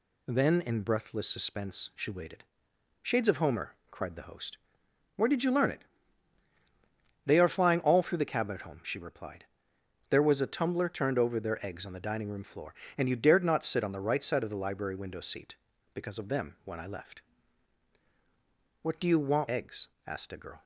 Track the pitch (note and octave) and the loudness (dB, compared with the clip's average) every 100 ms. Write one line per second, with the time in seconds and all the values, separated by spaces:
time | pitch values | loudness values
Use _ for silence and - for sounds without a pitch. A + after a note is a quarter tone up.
0 | _ _ - B2 C#3+ F3 E3 A#2 G2 G#2+ | _ _ -4 2 4 2 0 -2 0 0
1 | - A2 - - - G#2 G2+ - - - | 0 -4 -4 -2 -4 -4 -8 -8 -12 -8
2 | - F#2 E2 - - _ _ _ _ _ | -8 -8 -10 -14 -20 _ _ _ _ _
3 | - A#3+ A3 C#3+ D#3 A2 D2+ _ _ - | 0 2 4 4 2 2 -4 _ _ -6
4 | F#2 E2 D#2+ E2+ - - _ _ _ _ | -6 -6 -14 -12 -12 -14 _ _ _ _
5 | _ - A#3 C4+ C4 C4+ F#3 - - _ | _ 0 2 4 2 4 2 -2 -14 _
6 | _ _ _ _ _ _ _ _ _ _ | _ _ _ _ _ _ _ _ _ _
7 | _ _ C#3 D#3+ F3 - F3+ E3+ D3 F3+ | _ _ 4 6 6 4 4 4 6 4
8 | E3+ E3 D3 B2 G#2 F#2+ F2 D#2+ - F#2+ | 4 -2 0 0 -2 -4 -10 -12 -10 -8
9 | E2+ - D2+ D2 - _ _ _ _ _ | -10 -12 -14 -14 -20 _ _ _ _ _
10 | _ C#3 D3+ C#3 C3+ - E3+ F3 F3 - | _ 4 4 2 0 0 0 2 -2 0
11 | C3+ B2 A#2+ A#2 A2 A2 G2 E2+ F#2+ F#2 | 0 4 2 2 -2 -2 -4 -8 -10 -6
12 | G2+ A2 G#2 G2+ G2 F#2+ D2 - - - | -4 -4 -4 -6 -8 -12 -14 -14 -14 -2
13 | C3 B2 C#3 F#3 F3 D#3+ - B2+ G#2 G2 | -2 4 6 6 4 0 0 -2 -2 -2
14 | G2+ C#3 - C#3+ A2 G2+ F#2+ G2 G2+ F#2+ | -2 -2 0 -2 -2 -4 -4 -4 -4 -4
15 | G2 F2+ - - - - _ _ _ - | -8 -6 -6 -8 -12 -20 _ _ _ -10
16 | G#2+ G2+ G2+ C#3 D2+ - - E2 F2 G2+ | -8 -8 -4 -4 -4 -10 -10 -10 -8 -10
17 | - - _ _ _ _ _ _ _ _ | -12 -20 _ _ _ _ _ _ _ _
18 | _ _ _ _ _ _ _ _ E3 D#3+ | _ _ _ _ _ _ _ _ -6 -2
19 | F3 E3 C#3 D3 D3 B2 - - - _ | 2 4 4 2 2 -4 -4 -10 -10 _
20 | - D#2 - D#2 D#2+ - | -12 -10 -10 -12 -12 -16